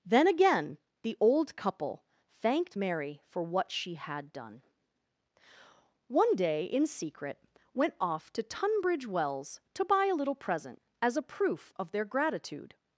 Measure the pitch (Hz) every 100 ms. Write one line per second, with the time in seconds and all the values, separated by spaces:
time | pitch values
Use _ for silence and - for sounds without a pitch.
0 | 180 233 349 339 381 226 151 151 _ _
1 | 226 - 214 285 302 - 202 - 139 -
2 | _ _ _ _ 220 294 349 202 196 165
3 | 143 147 _ 180 170 185 - - 180 165
4 | - 147 143 139 113 117 _ _ _ _
5 | _ _ _ _ - - - _ _ _
6 | _ 262 466 240 170 151 180 262 311 -
7 | 160 - 143 - _ _ _ 240 302 -
8 | 180 160 - - - - 403 440 359 330
9 | 247 180 147 139 143 - _ - 370 392
10 | 392 349 277 269 - 165 135 - _ _
11 | 247 254 - - 202 170 - - 180 208
12 | 208 262 311 196 - 143 - - _